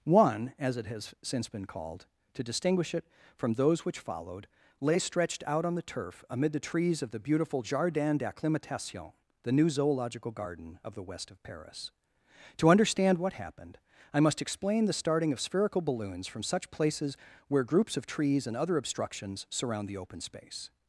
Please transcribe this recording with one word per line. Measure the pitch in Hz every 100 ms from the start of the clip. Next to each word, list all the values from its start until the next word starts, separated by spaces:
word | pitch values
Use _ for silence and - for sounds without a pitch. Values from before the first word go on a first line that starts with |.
One," | - 190 180 107 123 -
as | 135 123
it | 101
has | 113 - -
since | - 127 110
been | 107
called | 95 95 80 85 - _ _
to | -
distinguish | 120 113 180 185 160
it | 170 _ _ -
from | - 123
those | 113 139 165
which | 180 -
followed | - 82 85 92 - _ _ _
lay | 143 175
stretched | - 175 170 - -
out | 156 170
on |
the | 170
turf | - - 90 - -
amid | 123 151
the | 147
trees | - 170 175 160
of | 120
the | 113
beautiful | 104 156 160 139
Jardin | 110 139 175 151 151 147
d'Acclimatation, | 117 - 156 156 - 127 - 95 80 _ _ _
the | 120
new | 135 165
Zoological | 139 143 139 120 117 117
Garden | 107 104 85 82 82
of | 110
the | 104
west | 92 87 -
of | 95
Paris. | - 85 78 - - _ _ _ _ - - -
To | 160
understand | 190 220 - 190 175
what | 185
happened | - 85 - 85 - _ _ -
I | 147
must | 151 -
explain | - - 196 220 214
the |
starting | - - 160 160
of | 123
spherical | - 185 208 190
balloons | 156 120 101 90 95
from | 113
such | 101 - -
places | - 156 - 147 - - - _
where | 143
groups | 120 165 226 -
of | -
trees | - 147 139 123
and | 113
other | 165 165
obstructions | 117 - 110 - 101 98 -
surround | - 127 107 101
the | 98
open | 92 85
space. | - - - - - _